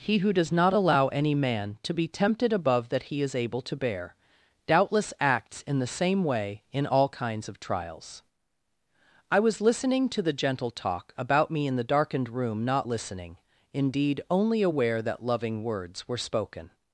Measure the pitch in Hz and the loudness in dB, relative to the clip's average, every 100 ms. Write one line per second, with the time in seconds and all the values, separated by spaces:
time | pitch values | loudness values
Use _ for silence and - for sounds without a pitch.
0 | - 214 202 185 165 170 180 208 180 143 | 2 2 4 2 2 4 4 4 4 4
1 | 135 139 151 143 131 110 101 104 - 170 | 4 2 2 2 2 0 -4 -8 -6 -2
2 | 165 - 202 220 240 208 143 123 120 131 | -2 0 0 2 2 2 4 2 2 -4
3 | - 143 139 131 117 120 - 143 127 92 | -2 -2 0 0 -2 -4 -6 -2 -2 -2
4 | 87 _ _ _ _ _ - 160 196 214 | -8 _ _ _ _ _ 2 4 4 0
5 | - - 143 120 _ - - 139 123 - | -2 0 2 2 _ -14 -2 -2 -2 -2
6 | 180 196 165 117 101 104 _ 139 143 135 | 0 2 0 0 -2 -8 _ -4 2 2
7 | 139 - 120 110 107 98 - 95 85 82 | 2 0 -4 -4 -8 -14 -4 -4 -4 -12
8 | - - _ _ _ _ _ _ _ _ | -18 -20 _ _ _ _ _ _ _ _
9 | _ _ _ 190 220 208 214 240 262 262 | _ _ _ 2 2 4 2 2 0 2
10 | 262 - 165 139 139 131 120 - 98 87 | 0 0 -2 0 -2 -2 -6 -4 -4 -4
11 | - - 123 143 151 160 143 127 117 147 | -8 -10 0 2 2 0 -2 -2 0 0
12 | 151 143 120 120 123 107 120 135 117 113 | 0 -2 -4 -4 -4 -2 -2 -2 -2 -6
13 | - 92 85 87 _ _ _ 143 135 139 | -6 -12 -12 -18 _ _ _ -4 -2 0
14 | 143 135 - 185 220 226 190 151 117 113 | -2 -2 -2 0 2 2 2 2 0 0
15 | 113 - 117 120 113 110 113 104 87 92 | -2 -4 -2 -2 -2 -4 -4 -6 -8 -14
16 | - 120 - 117 98 85 85 _ _ | -8 -8 -4 -4 -4 -10 -16 _ _